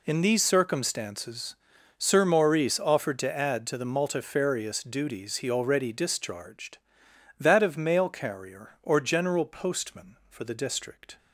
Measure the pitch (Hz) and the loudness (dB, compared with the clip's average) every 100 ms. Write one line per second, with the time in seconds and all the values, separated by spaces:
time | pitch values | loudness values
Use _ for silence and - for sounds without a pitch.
0 | - 156 190 220 - 185 185 147 120 - | 0 2 2 2 4 4 2 -2 -2 -6
1 | 104 101 - 117 - - _ _ _ _ | -8 -10 -12 -10 -12 -14 _ _ _ _
2 | - 196 190 165 151 156 127 - 151 151 | 4 4 6 6 6 4 2 0 2 2
3 | - 131 131 147 143 117 117 127 123 135 | 2 -2 -4 -2 -2 -2 -6 -8 -4 -2
4 | 143 139 - 147 139 127 107 - 123 131 | -2 -4 -2 0 0 0 -4 -6 -6 -4
5 | 147 104 101 - 131 123 123 143 127 113 | -4 -6 -8 -6 -2 0 2 0 0 -4
6 | 175 - - 87 85 - - - _ _ | -4 -4 -6 -10 -14 -14 -16 -16 _ _
7 | _ - - _ 143 208 202 151 156 175 | _ -20 -20 _ 4 6 4 0 0 2
8 | 185 - 127 98 95 95 110 _ - 151 | 0 -4 -8 -8 -14 -18 -20 _ 2 2
9 | 123 165 180 175 151 - 185 180 - - | 4 0 2 0 -2 -4 -4 -4 -8 -12
10 | 87 - _ - 113 117 131 - - - | -20 -20 _ -12 -8 -4 -4 -4 -8 -18
11 | - - _ | -20 -20 _